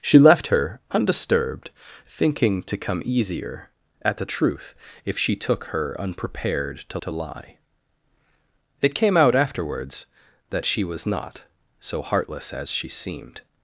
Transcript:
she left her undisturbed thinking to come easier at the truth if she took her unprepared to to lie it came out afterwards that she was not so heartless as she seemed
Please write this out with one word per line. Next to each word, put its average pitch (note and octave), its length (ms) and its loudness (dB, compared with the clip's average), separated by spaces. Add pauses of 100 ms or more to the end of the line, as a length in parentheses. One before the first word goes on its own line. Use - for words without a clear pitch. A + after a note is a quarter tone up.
she - 160 8
left D3 300 10
her D#2 320 0 (120)
undisturbed D#2+ 760 0 (360)
thinking A#2+ 580 0
to - 120 -4
come F#2 300 -4
easier F#2 640 -4 (320)
at G#2+ 160 0
the - 80 -6
truth - 480 -2 (320)
if G2 120 -4
she - 180 0
took - 300 -4
her D2+ 340 -4
unprepared D#2+ 800 -4 (100)
to F2+ 120 -6
to F2+ 100 -8
lie D#2+ 460 -8 (1300)
it C#3+ 120 2
came G3 220 4
out C3+ 180 6
afterwards D2 720 -4 (440)
that F2 160 -4
she G2+ 180 0
was E2+ 220 -6
not D#2+ 360 -6 (360)
so - 240 -6
heartless - 500 -4
as C#2 180 -6
she - 180 -4
seemed - 540 -8 (220)